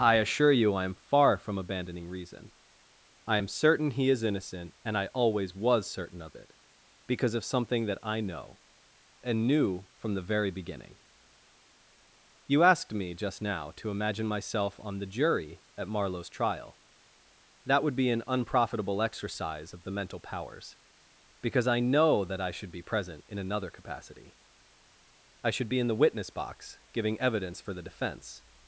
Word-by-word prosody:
"I 115 -1 +8
assure 130 +7 +6
you 115 -7 +6
I 95 -1 0
am 95 0 -5
far 145 +8 +5
from 100 -2 -5
abandoning 90 -2 -6
reason. 90 0 -12 0.7
I 110 -2 +4
am 100 -2 +1
certain 155 +7 +4
he 135 +1 +1
is 130 -4 +4
innocent, 95 -5 -4
and 110 -1 -1
I 100 -1 +1
always 105 -7 +1
was 115 +2 +2
certain 90 -1 -8
of 80 0 -14
it, - - -20 0.5
because 125 -1 0
of 115 - -1
something 120 -2 0
that 100 -2 -2
I 110 0 -2
know, 95 -6 -8 0.7
and 115 -2 +1
knew 95 -9 +2
from 105 -3 -3
the 95 - -3
very 105 +1 0
beginning. 90 -7 -11 1.5
You 145 +4 +5
asked 180 -10 +7
me 95 -4 -4
just 95 +4 -6
now 90 -8 -4
to 110 - -6
imagine 105 +1 -1
myself 105 -1 -2
on 100 -2 -7
the 100 - -6
jury 110 - 0
at - - -6
Marlowe's 100 -5 -3
trial. - - -3 0.9
That 140 +1 +5
would 145 -4 0
be 130 -1 +3
an 115 -1 +1
unprofitable 115 -5 +1
exercise 80 -7 -5
of 90 -1 -16
the 95 - -8
mental 100 -1 -6
powers, - - -10 0.6
because 120 +1 +1
I 120 -1 +4
know 140 -2 +5
that 95 0 -5
I 90 -2 -2
should 100 -4 -9
be 85 0 -11
present 90 -8 -4
in 100 - -10
another 100 -1 -3
capacity. - - -14 1.1
I - - +3
should 125 - -2
be 130 +3 +1
in 120 - +1
the 110 - 0
witness - - +4
box, - - -9
giving 110 -2 -1
evidence 105 -9 0
for 100 - -8
the 90 -1 -10
defense. 90 -1 -7
105 Hz, 170 wpm, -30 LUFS, 95-120 Hz, 1.5 s, I